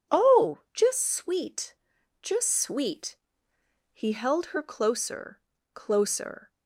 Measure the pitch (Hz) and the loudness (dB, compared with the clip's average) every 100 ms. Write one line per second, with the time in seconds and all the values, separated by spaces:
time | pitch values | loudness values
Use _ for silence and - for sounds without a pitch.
0 | _ 320 508 494 - - _ - 466 - | _ 4 8 6 6 -4 _ 2 2 2
1 | - - - 359 262 - - _ _ _ | -4 -4 -4 -4 -4 -10 -12 _ _ _
2 | _ _ - 440 - - - 285 247 - | _ _ -4 -2 0 -2 -2 -4 -4 -6
3 | - - _ _ _ _ _ _ _ _ | -12 -16 _ _ _ _ _ _ _ _
4 | 220 214 247 311 - 311 302 - 220 240 | -4 -2 -2 -2 -2 -6 -8 -2 -2 0
5 | - - - - _ _ _ - - 208 | -6 -8 -14 -20 _ _ _ -16 0 2
6 | 208 - - - - _ | 2 -2 -8 -12 -18 _